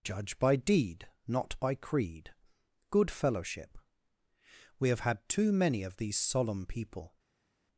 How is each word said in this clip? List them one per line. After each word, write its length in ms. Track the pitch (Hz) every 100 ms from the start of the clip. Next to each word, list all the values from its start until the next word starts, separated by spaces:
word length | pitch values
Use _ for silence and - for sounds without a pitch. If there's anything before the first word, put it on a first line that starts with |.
Judge 360 | - 92 104 -
by 160 | 131
deed, 540 | 139 - 202 104 82 - _ -
not 280 | 123 - -
by 160 | 131
creed, 580 | 139 - 147 92 80 - - _ _ _ _ _
good 220 | 202 185
fellowship. 680 | - 143 104 - - - - _ _ _ _ _ _ _ - - _
We 100 | 131
have 120 | 120
had 280 | 123 113 _
too 220 | - 214
many 320 | 196 175 113
of 140 | 95 -
these 200 | 107 -
solemn 480 | - 131 113 98
people. 480 | 90 117 107 95 82 _ _ _ _ _ _